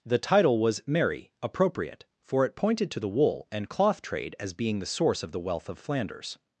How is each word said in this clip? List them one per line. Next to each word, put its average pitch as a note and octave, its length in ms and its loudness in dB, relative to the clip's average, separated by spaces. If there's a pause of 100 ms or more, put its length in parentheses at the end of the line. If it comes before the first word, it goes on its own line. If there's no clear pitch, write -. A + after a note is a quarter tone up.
The A#2+ 120 2
title E3 400 6
was A2 300 2
merry B2+ 440 0 (120)
appropriate, A2+ 600 -2 (160)
for C3 220 0
it - 120 -2
pointed A3 360 0
to - 80 -6
the G#2+ 80 -4
wool G2+ 440 0
and G#2 180 -6
cloth G3+ 320 2
trade C#2+ 380 -6
as F#2+ 140 -8
being A2 260 -2
the F#2 60 -4
source C3+ 360 0
of E2+ 100 -8
the F#2 80 -6
wealth F2 300 -6
of F2 80 -10
Flanders. - 640 -8 (200)